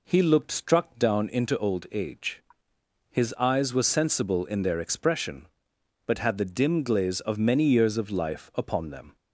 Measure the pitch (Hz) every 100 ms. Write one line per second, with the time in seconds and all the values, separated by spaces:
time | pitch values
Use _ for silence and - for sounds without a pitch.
0 | _ 180 175 151 - - - 170 - -
1 | 113 104 104 123 120 131 104 92 - 107
2 | 80 62 - - _ _ _ _ _ _
3 | _ - 117 - 127 135 139 123 120 -
4 | 156 - 98 90 90 104 92 82 82 -
5 | 160 160 - 67 - _ _ _ _ _
6 | - 113 117 101 95 90 143 170 127 107
7 | 92 92 - 107 110 135 156 120 113 107
8 | 104 95 80 76 - - - 90 80 67
9 | 76 _ _